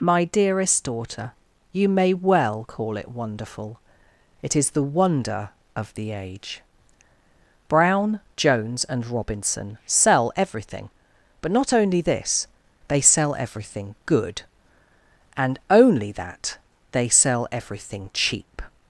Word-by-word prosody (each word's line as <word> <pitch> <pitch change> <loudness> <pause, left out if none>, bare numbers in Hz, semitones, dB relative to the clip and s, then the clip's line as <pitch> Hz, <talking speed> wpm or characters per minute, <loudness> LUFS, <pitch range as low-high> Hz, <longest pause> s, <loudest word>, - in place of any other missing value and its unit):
"My 175 0 +3
dearest 190 0 +2
daughter, 115 -1 -9 0.4
you 195 +2 +1
may 190 -1 +2
well 165 - +1
call 110 -1 -7
it 100 - -10
wonderful. 110 -1 -11 0.6
It - - -3
is 145 -2 +3
the 150 +1 -2
wonder 140 - -1 0.3
of 110 -1 -9
the 110 0 -9
age. 100 +2 -12 1.0
Brown, 195 +7 +2 0.2
Jones, 125 -4 +1
and 125 -2 -6
Robinson 110 -3 -5
sell 120 0 +5
everything; 115 - -6 0.5
but - - -5
not 250 +4 +1
only 200 -7 +2
this, - - -1 0.4
they 145 0 +1
sell 145 +1 +6
everything 105 -1 -10
good; - - -1 1.0
and 130 0 -2
only 200 - +6
that - - -9 0.3
they 120 -1 -1
sell 120 +1 +5
everything 100 -4 -11
cheap. - - -3
125 Hz, 120 wpm, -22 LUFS, 110-180 Hz, 1.0 s, sell